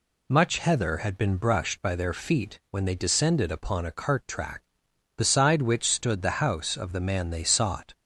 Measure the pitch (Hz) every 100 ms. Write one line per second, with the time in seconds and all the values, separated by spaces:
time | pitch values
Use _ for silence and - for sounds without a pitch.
0 | _ _ _ 135 175 - 165 156 82 80
1 | 104 95 101 92 113 101 - - - 85
2 | 90 - - 160 98 - _ 98 95 90
3 | 90 - 151 170 85 80 - 90 85 -
4 | - 135 - - 78 - _ _ _ _
5 | _ - 110 143 139 160 117 117 - -
6 | 123 104 90 - 147 85 - - 101 92
7 | 92 95 87 82 82 - 107 - - -